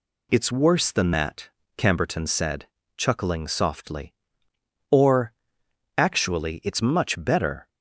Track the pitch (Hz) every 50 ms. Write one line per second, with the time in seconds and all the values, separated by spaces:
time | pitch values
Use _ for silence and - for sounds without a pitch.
0 | _ _ _ _ _ _ 120 117 - - 123 131 143 160 180 170 - - - 110
1 | 92 87 80 78 76 - - - - - _ _ _ _ _ - - 104 90 82
2 | 85 - - 82 80 78 - - 85 78 71 73 - _ _ _ _ _ _ -
3 | - - 117 - 104 90 85 80 78 78 - - 98 80 76 - _ - 76 73
4 | 69 - _ _ _ _ _ _ _ _ _ _ _ _ _ _ _ _ 147 135
5 | 139 135 131 127 120 113 _ _ _ _ _ _ _ _ _ _ _ _ _ -
6 | 151 180 - - - - 90 82 76 80 80 82 - 101 - - 110 123 156 180
7 | 147 - - 87 76 - 139 180 101 73 67 - - _ _ _